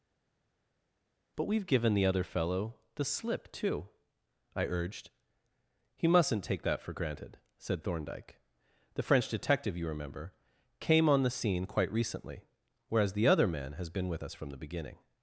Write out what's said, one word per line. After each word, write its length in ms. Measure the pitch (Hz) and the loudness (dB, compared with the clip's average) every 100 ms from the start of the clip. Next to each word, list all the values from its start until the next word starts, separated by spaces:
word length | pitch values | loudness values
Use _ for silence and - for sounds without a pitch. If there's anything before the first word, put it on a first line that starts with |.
| _ _ _ _ _ _ _ _ _ _ _ _ _ - | _ _ _ _ _ _ _ _ _ _ _ _ _ -6
"But 100 | 175 | -2
we've 200 | 220 185 | -2 2
given 280 | 123 113 | 2 4
the 120 | 101 95 | 4 4
other 180 | 92 | 4
fellow 520 | 90 90 82 92 110 - _ - | 0 -2 0 0 -4 -10 _ -6
the 100 | 143 | -6
slip, 460 | - 226 202 - | -4 -4 -4 -6
too," 360 | - - 78 98 _ _ _ _ _ _ 95 | -4 -2 -2 -6 _ _ _ _ _ _ -4
I 100 | 80 | -2
urged. 440 | 87 90 - - _ _ _ _ _ _ _ _ _ | 0 -2 -6 -18 _ _ _ _ _ _ _ _ _
"He 120 | 165 | 4
mustn't 360 | 175 - 107 | 6 4 -2
take 180 | - 92 | -2 -2
that 200 | 90 76 | 0 -2
for 120 | - | -4
granted," 460 | 82 80 76 - - _ _ | -4 -4 -4 -10 -16 _ _
said 260 | - 85 | -4 -4
Thorndyke. 560 | 101 85 78 - - - _ _ _ _ _ | -2 -4 -4 -10 -12 -20 _ _ _ _ _
"The 100 | - | -8
French 240 | - 135 - | 2 2 2
detective, 480 | 107 - 143 - 87 | -4 0 0 0 -2
you 120 | 82 | -4
remember, 460 | 76 71 76 80 _ _ _ _ _ | -4 -6 -8 -12 _ _ _ _ _
came 300 | - 160 160 | 2 4 6
on 140 | 139 | 4
the 60 | 127 | 2
scene 360 | - 113 90 92 | 0 0 0 0
quite 260 | - 92 | -2 0
recently, 540 | 107 117 - 69 73 _ _ _ _ _ | 0 -2 -6 -10 -14 _ _ _ _ _
whereas 260 | 113 101 | 0 2
the 140 | 98 117 | 4 4
other 200 | 175 104 | 4 2
man 260 | 76 67 | 0 -6
has 160 | 76 87 | -6 -6
been 200 | 92 90 | -4 -2
with 140 | 82 | -4
us 120 | 73 | -6
from 160 | - 73 | -8 -10
the 80 | 67 | -10
beginning. 400 | 76 85 69 57 _ _ | -8 -8 -8 -12 _ _